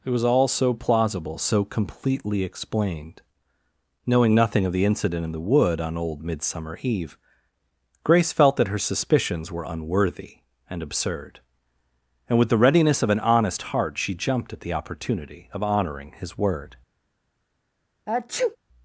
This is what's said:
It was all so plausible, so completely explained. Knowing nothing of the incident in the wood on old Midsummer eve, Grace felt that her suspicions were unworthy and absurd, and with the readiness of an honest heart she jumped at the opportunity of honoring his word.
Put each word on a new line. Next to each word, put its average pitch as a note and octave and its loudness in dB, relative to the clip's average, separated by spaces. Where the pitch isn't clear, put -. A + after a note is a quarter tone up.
It C#3 -6
was B2 0
all B2+ 4
so B2+ 0
plausible, G#2 0
so G#2 0
completely G#2 -2
explained. F2+ -6
Knowing B2 4
nothing A2 4
of F2+ -2
the F#2 2
incident F2 0
in D#2+ -6
the D#2+ -6
wood F#2 2
on E2 -4
old D#2+ -6
Midsummer D#2+ -6
eve, G2 -4
Grace E3+ 4
felt C#3 4
that G2+ 2
her G2+ -2
suspicions F2+ -2
were E2 -6
unworthy E2 -2
and F2 -6
absurd, D2+ -6
and A#2+ 4
with A#2 6
the A#2+ 4
readiness D3+ 4
of G#2+ 0
an G#2 2
honest A2+ 2
heart F#2 -4
she - -4
jumped B2 -4
at - -16
the F2 -6
opportunity D#2 -6
of G2 -4
honoring E2+ -2
his - -10
word. E2 -2